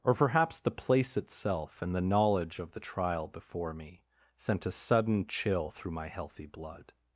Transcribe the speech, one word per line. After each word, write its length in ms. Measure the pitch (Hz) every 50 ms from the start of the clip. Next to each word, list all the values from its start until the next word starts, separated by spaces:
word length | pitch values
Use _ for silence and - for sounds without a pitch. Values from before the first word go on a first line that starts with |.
| -
Or 100 | 127 123
perhaps 460 | - 147 127 123 165 165 160 - -
the 120 | _ -
place 440 | - - - - 131 135 127 - -
itself 680 | - - - - - - 104 95 80 78 - - -
and 140 | 92 90 90
the 60 | 92
knowledge 580 | 90 95 98 104 107 107 101 92 85 80 - -
of 120 | 87 82
the 80 | - 107
trial 480 | - - - 95 92 90 85 82 78
before 460 | 76 - - - - - 87 85 80 82
me 300 | 80 78 78 90 _ _ _ _ _ _ _ _
sent 300 | - - - 107 - -
a 60 | 92
sudden 560 | - - - - 123 113 107 113 110 101 92
chill 420 | - - - - 107 95 87 78 69
through 220 | - - - 92
my 160 | 82 80 80
healthy 400 | 76 - 95 80 71 - - 76
blood. 460 | 73 - - 80 78 78 - - - _ _ _ _ _